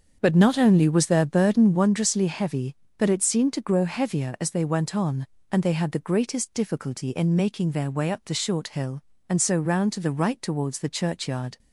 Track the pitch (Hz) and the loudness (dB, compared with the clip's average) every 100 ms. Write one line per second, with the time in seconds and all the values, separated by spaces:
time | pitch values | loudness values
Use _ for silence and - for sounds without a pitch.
0 | _ _ 185 165 214 269 240 185 156 165 | _ _ 4 6 6 6 6 6 6 2
1 | - 165 151 180 190 214 220 170 202 208 | 2 2 2 2 2 4 4 4 2 2
2 | 214 202 185 - 190 135 127 - _ _ | -2 0 -2 -2 -4 -4 -8 -12 _ _
3 | 202 190 - 226 269 262 - 185 185 240 | 0 0 0 2 0 -2 0 0 0 -2
4 | 262 156 131 - 165 175 156 160 160 208 | -4 -2 -4 -6 -6 -2 -2 -2 -2 -2
5 | 175 135 135 - _ 196 175 160 170 151 | -2 -4 -8 -16 _ 0 0 0 -2 -4
6 | - 185 240 262 - - 214 156 139 127 | -2 -2 -2 -6 -6 -4 -4 -4 -6 -6
7 | 131 165 170 170 202 - 170 147 139 139 | -6 -2 0 2 0 -2 -2 -2 -4 -4
8 | 156 202 - 160 - 170 - 147 131 139 | -4 -6 -6 -6 -2 -4 -4 -8 -6 -8
9 | _ _ - 180 - 175 156 180 202 208 | _ _ -4 -2 0 0 0 0 0 -2
10 | 160 143 180 262 - 147 139 - 151 - | -4 0 -2 -2 -6 -4 -4 -6 -8 -4
11 | 175 165 - 127 127 - _ | -4 -4 -6 -6 -8 -12 _